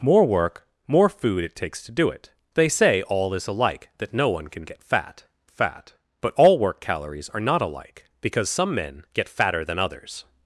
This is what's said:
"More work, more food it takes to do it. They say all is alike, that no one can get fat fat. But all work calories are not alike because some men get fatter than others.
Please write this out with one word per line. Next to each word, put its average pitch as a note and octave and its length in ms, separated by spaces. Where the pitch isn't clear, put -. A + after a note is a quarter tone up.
"More E3+ 240
work, F2+ 420
more F3+ 220
food F#2+ 340
it E2 120
takes - 280
to - 80
do B2 180
it. - 220
They D#3+ 120
say D3 360
all F#2+ 300
is F#2 140
alike, A#2+ 420
that - 140
no B2+ 160
one D#2 180
can E2 160
get - 200
fat - 420
fat. - 440
But - 140
all E3+ 220
work G2 220
calories D2+ 500
are G#2+ 100
not C#3+ 220
alike D2+ 440
because A2 260
some F#3+ 260
men D2 300
get - 140
fatter F2 380
than E2+ 120
others. - 460